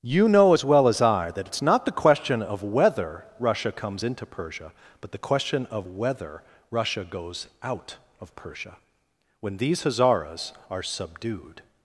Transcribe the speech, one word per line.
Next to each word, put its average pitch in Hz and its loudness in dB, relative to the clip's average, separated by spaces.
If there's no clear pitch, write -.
"You 165 4
know 202 8
as 151 4
well 139 6
as 113 4
I 98 2
that 95 -8
it's - -10
not 180 2
the - -4
question 139 2
of 101 -6
whether 104 0
Russia 117 -2
comes 98 -8
into 120 -6
Persia, 80 -14
but 92 -14
the - -12
question 139 -2
of 98 -10
whether 92 -8
Russia 113 -4
goes 87 -12
out 120 -10
of - -18
Persia - -16
when 98 -6
these 147 -2
Hazaras 110 0
are 95 -6
subdued! 87 -10